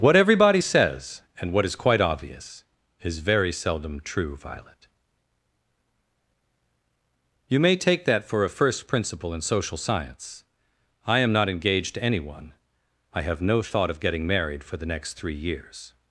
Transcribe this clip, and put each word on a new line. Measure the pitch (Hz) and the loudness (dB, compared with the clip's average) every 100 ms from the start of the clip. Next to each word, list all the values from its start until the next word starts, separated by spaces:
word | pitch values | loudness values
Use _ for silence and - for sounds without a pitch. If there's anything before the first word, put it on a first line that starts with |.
"What | 120 | 8
everybody | 175 196 214 208 185 | 6 6 6 6 4
says, | - 165 90 67 - - _ - | 2 2 2 0 -14 -18 _ -10
and | 90 | -2
what | 95 | 0
is | 95 | 0
quite | - 127 110 | 0 2 4
obvious, | 90 76 71 67 - - _ _ _ _ | 2 0 -8 -16 -18 -20 _ _ _ _
is | 90 80 | -8 -4
very | 80 107 90 | 0 0 0
seldom | 82 92 80 76 73 | -2 -4 -4 -6 -10
true, | - - 78 69 | -6 -4 -4 -8
Violet. | - 64 - _ _ _ _ _ _ _ _ _ _ _ _ _ _ _ _ _ _ _ _ _ _ _ _ _ _ _ _ | -14 -16 -18 _ _ _ _ _ _ _ _ _ _ _ _ _ _ _ _ _ _ _ _ _ _ _ _ _ _ _ _
You | 135 | 2
may | 170 | 4
take | 185 185 180 | 4 2 2
that | - 107 | 2 0
for | - 107 | 0 0
a | 95 | 0
first | - 139 - - | 2 0 0 -2
principle | 127 104 85 87 | -2 -2 -8 -6
in | 82 | -6
social | - 107 - 85 | -2 -2 -2 -6
science. | - 98 69 - - - _ _ _ _ _ _ | -4 -4 -4 -14 -18 -20 _ _ _ _ _ _
I | - 120 | -2 2
am | 120 | 4
not | 107 101 | 2 2
engaged | 90 98 95 - | 0 2 0 -2
to | - | -4
anyone. | 117 104 73 73 73 _ _ _ _ _ _ | -2 -2 -4 -14 -18 _ _ _ _ _ _
I | 87 | -6
have | 80 82 | -4 -2
no | 92 113 | 0 0
thought | 104 110 90 | 0 -2 -2
of | 80 | -2
getting | 92 82 82 | -4 -2 -2
married | 98 78 71 | -2 -2 -8
for | - 80 | -10 -10
the | |
next | 80 78 - | -6 -8 -10
three | - 85 | -10 -8
years." | 73 85 73 - - - _ _ | -6 -6 -6 -10 -20 -20 _ _